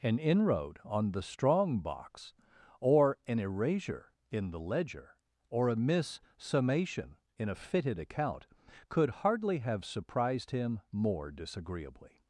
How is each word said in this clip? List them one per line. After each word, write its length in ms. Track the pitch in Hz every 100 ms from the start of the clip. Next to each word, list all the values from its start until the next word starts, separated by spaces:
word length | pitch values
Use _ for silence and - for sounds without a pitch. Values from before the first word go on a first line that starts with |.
An 140 | 120 117
inroad 600 | 156 185 214 95 73 76
on 280 | - 104 107
the 100 | 95
strong 580 | - - 131 170 196 113
box, 540 | 78 65 - - - _ _ - - -
or 380 | 127 151 143 - -
an 120 | 117
erasure 720 | 98 95 123 196 - 85 - _ _
in 200 | 107 95
the 80 | 82
ledger, 580 | 82 131 170 - - _ _ _ _
or 200 | 120 123
a 60 |
mis 440 | 113 123 175 151 - _ _
summation 800 | - 143 127 147 185 - 69 - _ -
in 120 | 107
a 60 | 95
fitted 440 | - 185 135 95
account, 460 | - - 147 - - _ - - -
could 220 | - 147
hardly 520 | - 196 233 208 170
have 260 | 113 107 -
surprised 640 | 107 - 127 120 131 -
him 300 | 127 120 110 _
more 400 | 104 107 87 73
disagreeably. 880 | 73 80 - 85 90 69 67 - _